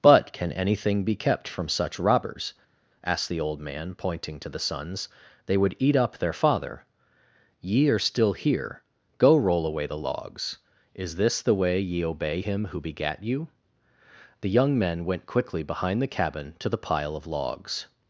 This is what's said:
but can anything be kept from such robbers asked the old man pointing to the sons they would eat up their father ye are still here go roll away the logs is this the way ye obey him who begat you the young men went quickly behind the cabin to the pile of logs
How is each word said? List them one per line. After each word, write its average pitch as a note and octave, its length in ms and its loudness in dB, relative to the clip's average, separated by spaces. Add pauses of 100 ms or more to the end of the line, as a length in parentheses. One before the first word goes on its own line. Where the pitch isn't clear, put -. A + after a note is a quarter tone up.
but C#3+ 320 8
can E2+ 180 -4
anything G2+ 520 0
be F#2 120 0
kept - 320 -2
from E2 220 -6
such - 300 -4
robbers - 560 0 (460)
asked - 280 -4
the E2 120 -4
old D2+ 200 -4
man D2+ 340 -8
pointing E2 460 -6
to E2 100 -10
the C#2 80 -10
sons D#2+ 500 -6 (380)
they G2 100 0
would G2 220 2
eat C#3 180 2
up B2 220 0
their E2+ 140 -2
father G2 520 0 (760)
ye B2 300 2
are A2 100 2
still A2 320 2
here F#2 500 -2 (360)
go C#3+ 180 8
roll F2 300 2
away D#2 200 -2
the D2+ 120 -6
logs - 600 -8 (360)
is E2+ 220 -6
this G#2+ 260 0
the A#2 120 4
way F#2 260 2
ye F2 240 -2
obey D#2 360 -2
him G2+ 280 -2
who F2 160 -8
begat D2+ 420 -6
you C3+ 240 -4 (920)
the G2+ 80 -2
young C3 280 4
men E2+ 280 0
went F2+ 220 -2
quickly G#2+ 360 -2
behind F#2 400 -2
the C3+ 40 -2
cabin D2+ 520 -4
to G#2+ 100 -4
the F#2 80 0
pile D2+ 380 -2
of D2+ 100 -8
logs C#2 600 -6 (240)